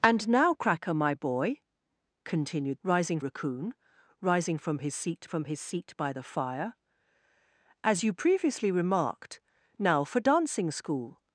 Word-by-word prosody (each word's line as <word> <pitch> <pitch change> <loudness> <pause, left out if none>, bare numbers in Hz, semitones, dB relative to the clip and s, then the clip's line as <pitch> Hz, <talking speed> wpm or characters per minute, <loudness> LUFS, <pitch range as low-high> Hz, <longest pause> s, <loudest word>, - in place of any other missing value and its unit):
"And 225 -1 +7
now, 295 +9 +6
Cracker, 170 - +1
my 150 -1 +3
boy," 145 - -2 0.6
continued 145 -4 -2
rising 180 -2 +2
raccoon, 140 - -5 0.4
rising 180 -3 +2
from 150 -1 -3
his 145 -1 -4
seat 165 +4 -5
from 160 -4 -4
his 150 0 -6
seat 175 -2 -7
by 145 -3 -2
the 130 -1 -9
fire, 130 - -4 1.1
"as 215 -5 +4
you 220 -2 +2
previously 315 - +2
remarked, 180 +1 0 0.4
now 170 -8 +3
for 245 +10 0
dancing 275 - +3
school!" 135 -5 -5
170 Hz, 140 wpm, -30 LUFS, 145-220 Hz, 1.1 s, And